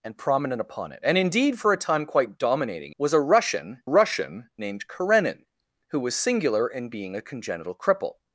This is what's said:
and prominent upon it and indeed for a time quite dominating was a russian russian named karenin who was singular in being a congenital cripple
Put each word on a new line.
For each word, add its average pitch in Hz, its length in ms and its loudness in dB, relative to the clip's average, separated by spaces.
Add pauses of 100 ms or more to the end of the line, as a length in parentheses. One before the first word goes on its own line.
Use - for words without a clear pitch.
and 110 140 -12
prominent 135 420 0
upon 95 320 -8
it - 120 -18
and 156 120 2
indeed 220 440 2
for 208 140 4
a 185 40 2
time 151 300 -2
quite 131 320 0
dominating 113 580 -2
was 147 160 0
a 156 80 6
russian 131 640 2
russian 123 720 0
named 101 320 -8
karenin 190 580 0 (420)
who 151 100 -4
was 123 160 -2
singular 143 540 0
in 120 220 -8
being 98 260 -8
a 110 60 -6
congenital 90 520 -8
cripple - 420 0 (180)